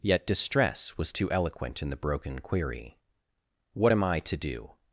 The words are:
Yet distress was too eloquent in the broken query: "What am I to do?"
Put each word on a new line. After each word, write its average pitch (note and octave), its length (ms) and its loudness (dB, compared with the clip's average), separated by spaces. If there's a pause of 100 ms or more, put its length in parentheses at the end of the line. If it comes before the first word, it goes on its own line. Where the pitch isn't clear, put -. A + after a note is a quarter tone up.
Yet F#2 240 2
distress - 720 0
was - 160 -2
too - 180 0
eloquent E2 520 -2
in C#2+ 80 -4
the C#2 40 -4
broken C#2+ 440 -4
query: A#1+ 580 -4 (760)
"What A2 200 4
am G#2+ 100 6
I F2 200 2
to - 160 -4
do?" A#1+ 340 -8 (220)